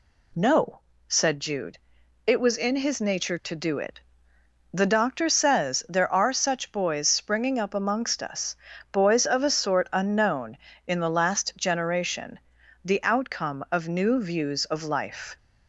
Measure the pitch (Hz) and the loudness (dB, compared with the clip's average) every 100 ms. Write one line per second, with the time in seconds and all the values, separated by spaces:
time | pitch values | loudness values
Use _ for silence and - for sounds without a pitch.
0 | _ _ _ 165 214 294 - - _ _ | _ _ _ 0 4 4 2 -8 _ _
1 | _ - 165 147 151 139 87 - _ _ | _ 0 0 0 -6 -6 -8 -14 _ _
2 | _ _ - 247 247 226 240 269 277 262 | _ _ 0 4 2 2 -2 0 -2 0
3 | 208 185 - 170 - 165 165 139 - - | -2 -2 -2 -6 -6 -4 -2 -2 -6 -12
4 | _ _ _ _ _ _ _ 170 196 220 | _ _ _ _ _ _ _ 0 2 4
5 | 247 - 330 - 294 240 139 127 - 180 | 2 0 0 2 4 2 0 -4 -2 0
6 | - 185 233 262 - 262 - 208 180 147 | 2 4 2 2 -2 -2 -4 -2 -2 0
7 | 151 - - 214 254 262 202 202 196 214 | 0 -2 0 -2 0 -2 -2 -2 -2 -2
8 | 233 - - - - - - - - 196 | -2 -6 -6 -6 -8 -10 -20 -20 -4 4
9 | 196 233 - 262 285 - 202 185 - 185 | 6 4 4 2 2 0 2 0 2 -2
10 | 196 208 208 143 113 - - - - 175 | 0 2 2 0 -4 -14 -20 -18 -4 -2
11 | 165 165 170 202 - - 190 170 170 175 | 0 2 2 0 -4 -4 -2 0 0 -2
12 | 175 - - - _ _ - _ 175 196 | -2 -6 -10 -16 _ _ -20 _ -2 0
13 | - 240 262 - 156 139 - 175 165 175 | 2 0 -2 -6 -6 -6 -2 -2 -2 0
14 | 202 262 180 170 143 143 - 156 156 143 | 2 0 0 -2 -2 -4 -4 -4 -2 -4
15 | 101 - - - _ _ | -4 -10 -16 -16 _ _